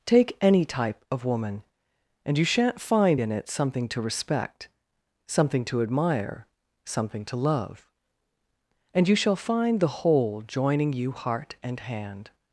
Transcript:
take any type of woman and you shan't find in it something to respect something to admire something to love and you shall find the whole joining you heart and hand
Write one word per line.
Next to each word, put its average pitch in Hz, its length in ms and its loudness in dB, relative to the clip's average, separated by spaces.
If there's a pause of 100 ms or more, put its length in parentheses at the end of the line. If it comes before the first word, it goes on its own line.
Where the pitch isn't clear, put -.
take 240 360 6
any 196 240 6
type 117 460 -4
of 123 140 -4
woman 110 380 -2 (640)
and 143 120 0
you 160 60 2
shan't 240 380 0
find 190 400 4
in 110 120 -2
it 107 180 -4
something 127 400 -2
to 123 120 -4
respect - 680 -6 (580)
something 139 380 0
to 120 160 -2
admire 120 680 -2 (380)
something 107 400 -4
to 123 120 -8
love 123 500 -2 (1040)
and 180 140 4
you 202 80 4
shall 202 200 2
find 233 440 0
the 175 80 2
whole 127 540 2
joining 139 520 0
you 127 180 -4
heart 120 500 -6
and 123 180 -8
hand 104 520 -10 (220)